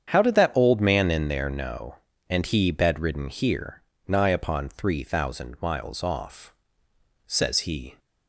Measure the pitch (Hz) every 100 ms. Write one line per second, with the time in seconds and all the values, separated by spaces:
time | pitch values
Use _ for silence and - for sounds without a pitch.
0 | - 180 233 214 180 135 123 113 101 98
1 | 92 80 73 69 69 69 65 60 55 -
2 | _ _ _ 90 - 110 92 78 85 78
3 | 80 71 69 - 131 80 - - _ _
4 | - 98 98 87 - 76 71 - 101 76
5 | - 85 69 65 62 60 82 76 - -
6 | 87 - - - - _ _ _ _ _
7 | _ _ _ - 65 60 - 76 64 -
8 | _ _